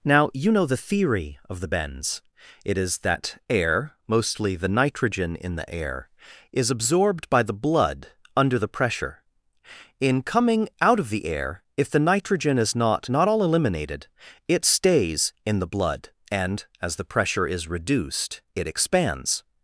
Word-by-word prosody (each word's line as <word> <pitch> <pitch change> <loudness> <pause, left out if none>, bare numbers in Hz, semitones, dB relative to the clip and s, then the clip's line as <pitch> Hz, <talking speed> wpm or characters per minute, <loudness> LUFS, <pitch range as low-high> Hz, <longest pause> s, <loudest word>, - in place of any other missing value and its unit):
Now, 145 +1 +5
you 135 +12 +1
know 200 -4 +4
the 130 -5 -2
theory 105 - -1
of 95 -3 -10
the 95 - -7
bends. 75 -8 -3 0.4
It 100 - -1
is 95 -2 0
that - - -2
air 150 -1 +1
mostly 110 -3 0
the 95 +2 -3
nitrogen 100 - 0
in 90 0 -8
the 80 +1 -8
air 80 -2 -7 0.4
is 130 0 +1
absorbed 170 - +2
by 125 -3 +5
the - - -5
blood 100 - 0 0.3
under 135 -2 +3
the 105 - -2
pressure. - - -3 0.8
In 130 -1 +3
coming 225 - +2
out 235 +3 +6
of 120 - -3
the 105 -1 -4
'air' 75 +9 -5 0.2
if 140 - +1
the 150 - +4
nitrogen 175 -4 +2
is 110 -1 +2
not 115 -1 0
not 140 +10 +4
all 215 -1 +3
eliminated, 135 - -1 0.4
it - - +2
stays 85 - +4
in 105 -2 -1
the 90 - -4
blood 100 +2 -3 0.2
and, 100 +1 -2
as 85 -3 -3
the - - -7
pressure - - 0
is 85 -3 -5
reduced, 85 - -2 0.2
it - - -3
expands. - - +1
115 Hz, 160 wpm, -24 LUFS, 90-150 Hz, 0.8 s, out